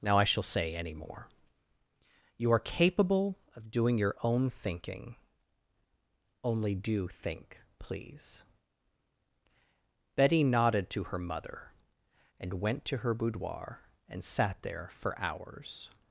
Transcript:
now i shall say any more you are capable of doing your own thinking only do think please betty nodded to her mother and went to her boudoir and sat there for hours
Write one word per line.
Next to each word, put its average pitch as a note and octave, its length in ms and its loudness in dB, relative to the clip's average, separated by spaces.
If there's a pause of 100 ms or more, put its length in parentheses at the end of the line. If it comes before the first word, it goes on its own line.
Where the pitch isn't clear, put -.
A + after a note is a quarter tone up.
now G2+ 160 4
i G2+ 60 8
shall G2 200 2
say E2 320 2
any E2 180 -6
more - 360 -12 (1080)
you A#2 140 2
are A#2 80 6
capable F#3+ 800 4 (180)
of A2+ 140 -14
doing A#2 280 4
your G2+ 260 2
own B2 260 2
thinking - 680 -8 (1300)
only A2 300 0
do G2 340 -2
think - 520 -8 (180)
please - 680 -10 (1700)
betty D3+ 280 6
nodded A#2 480 4
to F#2 140 -4
her - 140 -6
mother - 540 -8 (680)
and F#2+ 160 -4
went G#2+ 300 -2
to C3+ 120 -2
her A#2 160 -2
boudoir G#2+ 680 -4 (260)
and F#2+ 160 -8
sat - 380 0
there E2+ 300 -8
for - 280 -4
hours - 720 -8 (200)